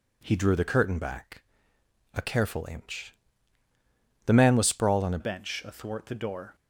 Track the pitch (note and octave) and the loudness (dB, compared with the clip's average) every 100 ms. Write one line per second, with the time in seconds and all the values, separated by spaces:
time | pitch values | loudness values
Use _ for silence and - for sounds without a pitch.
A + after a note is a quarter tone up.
0 | _ _ - G2+ G2 F2+ F2 B2+ F#2+ F2 | _ _ -2 2 2 2 2 0 0 -2
1 | C#2 C2+ - - _ _ _ _ _ _ | -6 -10 -16 -20 _ _ _ _ _ _
2 | _ - - B2 G#2 - - D#2+ - - | _ -10 -4 -2 -2 -4 -8 -12 -12 -16
3 | - _ _ _ _ _ _ _ _ _ | -16 _ _ _ _ _ _ _ _ _
4 | _ _ - A#2+ B2+ B2 G2+ - G#2+ G2+ | _ _ 4 6 8 6 2 0 2 2
5 | F#2+ F2 A2 F#2 G2 - - - A2 A2 | 0 -4 -6 -10 -10 -12 -12 -14 -10 -10
6 | - A2+ A2 F#2 G2+ _ | -10 -8 -8 -8 -14 _